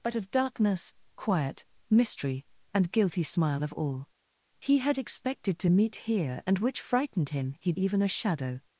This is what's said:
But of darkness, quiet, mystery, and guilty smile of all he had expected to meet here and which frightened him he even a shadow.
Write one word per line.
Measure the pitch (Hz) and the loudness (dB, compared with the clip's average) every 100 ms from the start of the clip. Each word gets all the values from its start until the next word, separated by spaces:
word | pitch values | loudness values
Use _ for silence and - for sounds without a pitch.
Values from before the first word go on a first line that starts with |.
But | 240 | -4
of | 233 196 | -4 -2
darkness, | 262 262 - 208 185 - - - | -2 -2 0 0 2 -4 -8 -20
quiet, | - - 180 139 - - _ _ | -8 0 0 0 -6 -14 _ _
mystery, | 220 240 - 139 131 - - _ | 4 4 -2 -4 -4 -10 -20 _
and | 202 180 | 0 2
guilty | 226 196 180 | 2 2 0
smile | 160 - 156 139 | 0 2 0 0
of | 147 | -4
all | - 151 131 135 _ _ _ _ _ | -4 -4 -4 -10 _ _ _ _ _
he | - 277 | 0 2
had | 262 269 | 2 -2
expected | - - 254 - - 170 | -4 -4 -4 -2 -4 0
to | 180 | 4
meet | 185 220 - | 4 4 -2
here | - 220 143 127 - | -2 0 0 -4 -2
and | 190 | 0
which | 233 - | 0 -4
frightened | - 247 285 - 143 | -2 -2 0 -2 -2
him | 143 131 143 | -2 -4 -4
he | 180 | -4
even | 165 190 196 | 0 0 0
a | 196 | 0
shadow. | - 208 151 131 127 _ | 0 -2 -2 -4 -6 _